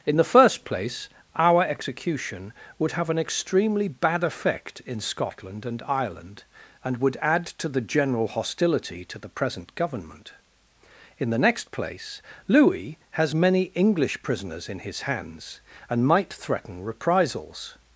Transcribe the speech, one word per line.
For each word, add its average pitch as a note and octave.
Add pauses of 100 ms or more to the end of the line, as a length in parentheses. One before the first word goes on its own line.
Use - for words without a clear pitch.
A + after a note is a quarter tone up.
In D3+
the E3
first B3
place, G2+ (260)
our E3+
execution C3 (260)
would D#3
have E3
an D#3+
extremely G#3
bad E3
effect -
in A#2+
Scotland G#2
and A#2
Ireland, G#2 (400)
and B2+
would C3
add E3 (120)
to E3
the C3
general B2
hostility A2
to -
the G#2
present -
Government. G2 (840)
In B2
the A2+
next A3+
place, - (260)
Louis D3+ (140)
has D#3+
many F#3 (120)
English F3
prisoners F#2
in G2
his G2
hands, E2 (280)
and A#2+
might F3
threaten F#2+
reprisals. A2+ (160)